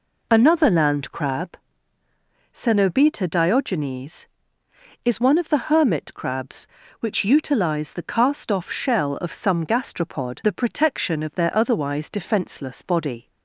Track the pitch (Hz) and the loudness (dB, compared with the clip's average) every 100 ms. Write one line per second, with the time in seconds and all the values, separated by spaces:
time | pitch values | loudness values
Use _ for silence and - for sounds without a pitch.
0 | _ _ _ 226 262 339 269 170 151 147 | _ _ _ 4 6 6 4 4 2 0
1 | - - 143 135 175 - _ _ _ _ | -4 -4 -4 -2 -6 -12 _ _ _ _
2 | _ _ _ _ _ - 240 208 196 254 | _ _ _ _ _ -2 2 2 2 4
3 | 302 - 180 180 165 247 269 165 143 127 | 2 2 -2 0 2 2 0 -4 -4 -6
4 | 135 - - _ _ _ _ _ - _ | -8 -10 -12 _ _ _ _ _ -20 _
5 | - 226 247 311 330 285 - 311 285 165 | -2 2 2 2 2 -2 2 2 4 0
6 | - - 147 131 131 - - _ - _ | -4 -8 -6 -4 -6 -10 -12 _ -20 _
7 | 220 - 196 294 - 254 170 151 151 - | -4 -2 2 2 2 0 2 0 -4 -6
8 | - - 185 185 - 196 - - - 226 | -4 0 2 2 -2 -2 -4 -6 0 0
9 | 143 143 165 - 208 170 160 233 - - | 0 -2 -4 0 0 0 0 -2 -2 -6
10 | 170 - 127 127 214 - 247 - 311 - | -6 -4 -6 -2 -4 -2 -4 0 0 0
11 | - 156 156 - 170 - 226 202 143 143 | -4 -2 -2 -2 0 0 0 0 0 -4
12 | 156 202 - 202 190 - 131 - - 170 | -4 -8 -2 -2 -2 -6 -8 -10 -2 -2
13 | 156 117 _ _ | -2 -8 _ _